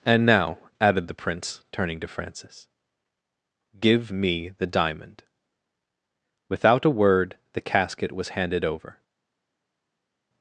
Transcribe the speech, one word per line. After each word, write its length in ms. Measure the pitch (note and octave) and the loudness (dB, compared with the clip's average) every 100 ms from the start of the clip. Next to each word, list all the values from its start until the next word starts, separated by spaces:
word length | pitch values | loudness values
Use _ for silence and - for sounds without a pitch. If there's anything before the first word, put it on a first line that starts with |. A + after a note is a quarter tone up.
"And 220 | - A#2 | 4 4
now," 320 | A#2 G#2+ E2 - _ _ | 6 4 2 -6 _ _
added 280 | G#2 F#2+ E2+ | 2 2 -4
the 60 | |
Prince, 500 | F2 - E2+ - - _ | -8 -8 -8 -10 -14 _
turning 280 | - F2+ D#2+ | -6 -6 -6
to 80 | E2 | -10
Francis, 600 | - F2 - - - _ _ _ _ _ _ _ _ _ _ _ G2+ | -10 -12 -14 -20 -20 _ _ _ _ _ _ _ _ _ _ _ 0
"give 320 | A2 A#2 A2+ | 2 2 0
me 380 | G2 F#2+ E2+ E2+ | -4 -2 -2 -6
the 160 | F#2+ | -6
diamond." 580 | F#2 F#2 D#2+ D#2 - G#2+ _ _ _ _ _ _ _ _ _ _ _ _ _ | -2 0 -2 -4 -16 -20 _ _ _ _ _ _ _ _ _ _ _ _ _
Without 360 | F#2+ A2 B2+ | 2 4 4
a 100 | D#3+ | 2
word 420 | A2+ G2+ F#2 F2+ - _ | 4 4 4 0 -8 _
the 80 | - | -12
casket 500 | - G#2 F2+ - G2 | 0 0 0 -6 -8
was 180 | F#2 F2 | -8 -8
handed 360 | - F2+ F2+ | -6 -4 -2
over. 320 | E2 D#2 - - _ _ _ _ _ _ _ _ _ _ _ _ _ B2 | -2 -4 -10 -20 _ _ _ _ _ _ _ _ _ _ _ _ _ _